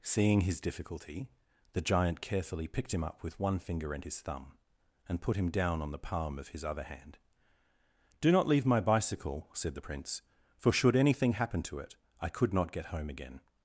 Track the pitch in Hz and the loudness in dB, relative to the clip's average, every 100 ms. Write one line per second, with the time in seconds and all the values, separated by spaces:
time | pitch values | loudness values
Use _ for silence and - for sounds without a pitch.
0 | - - 104 104 92 82 87 - 80 82 | 0 2 6 6 4 -2 -4 -6 -10 -10
1 | - 80 127 _ _ _ _ 95 80 92 | -10 -10 -10 _ _ _ _ -6 2 4
2 | 87 82 - 98 87 82 80 - - 92 | 4 0 -2 -4 -2 -6 -4 -4 -2 -2
3 | 80 - 85 - 98 95 - 82 78 71 | -4 -6 -12 -4 -2 -2 -2 -4 -4 -6
4 | - - - 67 67 _ _ _ _ _ | -8 -10 -8 -10 -12 _ _ _ _ _
5 | - 87 - 101 87 95 90 82 76 73 | -6 -4 0 0 0 2 0 0 -4 -8
6 | - 87 80 69 69 76 76 73 71 69 | -4 -4 -4 -6 -10 -8 -6 -6 -10 -14
7 | 78 - _ _ _ _ _ _ _ _ | -16 -20 _ _ _ _ _ _ _ _
8 | _ _ 151 185 - 147 127 120 95 110 | _ _ 4 6 6 4 4 4 4 2
9 | - 98 76 71 - - 82 69 - 71 | 2 -4 -4 -6 -8 -6 -6 -6 -8 -10
10 | - - _ _ _ _ 120 - 127 131 | -8 -12 _ _ _ _ 2 6 4 6
11 | 143 131 127 113 117 87 - 73 - - | 4 4 2 2 -2 -2 -4 -10 -12 -18
12 | _ _ 85 - 117 95 85 87 - 82 | _ _ -8 0 2 2 0 -4 -6 -6
13 | 76 69 64 65 _ _ | -6 -8 -12 -14 _ _